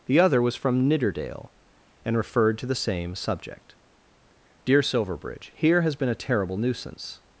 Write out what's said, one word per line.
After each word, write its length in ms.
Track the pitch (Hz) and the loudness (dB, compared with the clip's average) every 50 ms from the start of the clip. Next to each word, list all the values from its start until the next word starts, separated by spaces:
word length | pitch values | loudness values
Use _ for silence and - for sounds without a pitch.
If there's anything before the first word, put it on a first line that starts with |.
| _ | _
The 140 | - 131 156 | 2 4 4
other 220 | 185 180 143 123 | 4 6 4 4
was 140 | 120 123 117 | 2 2 -2
from 320 | - - 135 123 127 127 | 0 -2 0 2 2 2
Nidderdale, 640 | 139 156 147 131 104 90 82 73 62 - - - - _ _ _ _ _ _ _ _ _ _ - | 2 2 2 0 0 -2 -2 -6 -6 -8 -12 -14 -16 _ _ _ _ _ _ _ _ _ _ -4
and 140 | 110 113 | -2 0
referred 400 | 117 107 - - 123 110 110 113 113 | 0 -2 0 2 4 4 4 2 0
to 60 | - | -4
the 100 | 127 131 | -4 -4
same 400 | - - 113 95 87 85 87 92 | -2 -2 -2 -2 -2 -4 -6 -8
subject. 600 | - - - 98 82 - - - - _ - - _ _ _ _ _ _ _ _ _ _ _ _ _ _ _ _ _ _ | -6 -4 -4 -4 -4 -6 -14 -16 -16 _ -20 -20 _ _ _ _ _ _ _ _ _ _ _ _ _ _ _ _ _ _
DEAR 160 | 127 135 143 | 2 4 4
SILVERBRIDGE, 720 | 139 - - 120 107 92 87 78 - 60 - - - - _ | 4 2 0 -2 0 -2 -6 -6 -6 -10 -12 -12 -16 -20 _
Here 260 | - - 156 175 175 | 0 2 4 4 4
has 140 | 165 160 143 | 2 0 -2
been 140 | - 139 123 | 0 -2 -2
a 60 | 117 | -2
terrible 420 | - - - 127 107 98 87 95 | -4 -2 0 0 0 0 -2 -2
nuisance. 640 | 101 113 127 120 - - - - - - - - - _ _ _ _ | -2 -2 -2 -2 -4 -8 -14 -14 -14 -16 -16 -16 -18 _ _ _ _